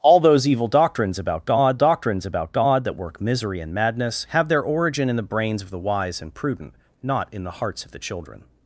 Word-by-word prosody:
All 180 - +10
those 150 -5 +6
evil 120 -5 +2
doctrines 110 - +2
about 80 -4 -4
God 130 -1 +3
doctrines 125 - +2
about 80 -4 -5
God 135 -2 +3
that - - -5
work 90 -2 -11
misery 105 -5 -2
and 80 +1 -10
madness, 115 +3 -1
have 165 0 +2
their 155 -3 +4
origin 150 -3 0
in 120 - -1
the 115 - -2
brains 110 +1 -2
of 95 0 -15
the 95 - -9
wise 95 -2 -3
and 80 0 -14
prudent, - - -6 0.3
not 130 -3 -3
in 95 -4 -9
the 90 - -8
hearts - - -6
of - - -26
the - - -14
children. - - -10
115 Hz, 220 wpm, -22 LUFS, 95-135 Hz, 0.3 s, All